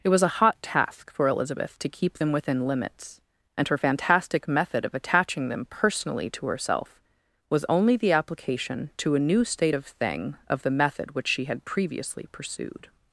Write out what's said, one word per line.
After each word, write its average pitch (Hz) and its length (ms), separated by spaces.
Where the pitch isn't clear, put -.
It 190 60
was 185 140
a 175 160
hot 220 220
task - 500
for 143 160
Elizabeth 131 520
to 147 100
keep - 300
them 151 140
within 135 360
limits, - 520
and 151 100
her 147 100
fantastic 151 720
method 143 380
of - 80
attaching 147 560
them 120 180
personally - 640
to - 160
herself - 540
was 147 200
only 214 280
the 202 160
application - 880
to 147 160
a 139 60
new 190 240
state 160 300
of 139 140
thing 95 500
of 135 140
the - 80
method 139 440
which - 140
she - 160
had 123 200
previously - 680
pursued. - 560